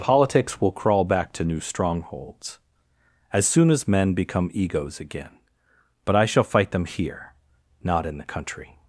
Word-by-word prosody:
Politics 135 0 +3
will 100 - +2
crawl 100 0 +2
back 90 -2 -1
to - - -5
new 80 -1 -2
strongholds, 85 0 -6 0.7
as 100 0 +3
soon 165 +9 +6
as 150 -4 +2
men 95 -2 +2
become 90 -1 -2
egos 85 -7 -4
again, - - -12 0.8
but 100 - +2
I 105 +1 +6
shall 110 - +2
fight 100 -2 +3
them 90 -3 -2
here, - - -8 0.5
not 85 -2 0
in 75 -2 -7
the 75 - -13
country." - - -10
95 Hz, 160 wpm, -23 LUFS, 85-105 Hz, 0.8 s, soon